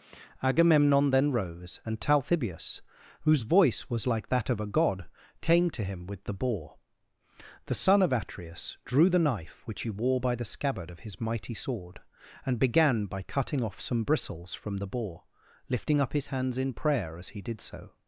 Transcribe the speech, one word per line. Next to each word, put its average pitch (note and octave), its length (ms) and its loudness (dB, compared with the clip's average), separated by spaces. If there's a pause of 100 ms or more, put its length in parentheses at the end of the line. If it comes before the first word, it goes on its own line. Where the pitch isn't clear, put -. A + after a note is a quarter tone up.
(400)
Agamemnon C#3+ 720 4
then C#3 200 4
rose, F2+ 540 -2
and A2 160 -4
Talthybius C#3+ 800 0 (420)
whose A2+ 200 4
voice D3 480 4
was A#2 160 0
like A2+ 220 -2
that B2+ 200 0
of A2 120 0
a G#2+ 60 -2
god G#2 400 0 (340)
came F3 280 4
to - 140 -4
him F2+ 240 -6
with G2 180 -8
the G2+ 80 -6
boar. F#2 460 -4 (880)
The C3 100 0
son G3 260 4
of D#3 120 2
Atreus - 720 -4
drew D3+ 240 4
the F3 100 2
knife C3+ 480 -2
which - 160 -6
he A2+ 80 -4
wore B2 300 0
by B2 140 0
the A#2 100 -4
scabbard G#2+ 440 -2
of F2 120 -12
his G#2+ 200 -8
mighty A2+ 340 -4
sword, F2+ 460 -4 (460)
and B2 120 -2
began B2 480 2
by F#2+ 160 -6
cutting C3+ 400 -4
off - 180 -6
some A#2 240 0
bristles F#2 500 0
from G2+ 220 -6
the G2 100 -4
boar, G2+ 380 -6 (440)
lifting C#3+ 320 0
up C3 120 -2
his D3 140 0
hands C3 300 -2
in C3 160 -2
prayer G2+ 440 -2
as F2+ 120 -2
he G2+ 120 -4
did A2 200 -6
so. - 300 -6 (160)